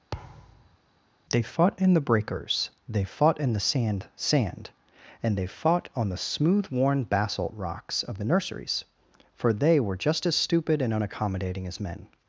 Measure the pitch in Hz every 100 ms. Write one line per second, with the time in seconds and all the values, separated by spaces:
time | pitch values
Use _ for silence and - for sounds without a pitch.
0 | _ - - - - - _ _ _ _
1 | _ _ _ 120 117 - 180 - 185 175
2 | 135 113 107 82 - - - _ - 107
3 | 92 - 151 - 139 107 - 131 110 98
4 | - - - 147 98 - 104 _ _ _
5 | - - 113 98 92 - 160 175 - -
6 | 104 90 - - 151 202 190 127 131 139
7 | 113 101 104 - 90 107 92 - - -
8 | - 101 104 185 - - - - - _
9 | _ _ _ _ 120 104 147 160 104 92
10 | 147 160 175 156 - 170 160 151 120 110
11 | 104 - 104 95 92 92 92 - 98 82
12 | - _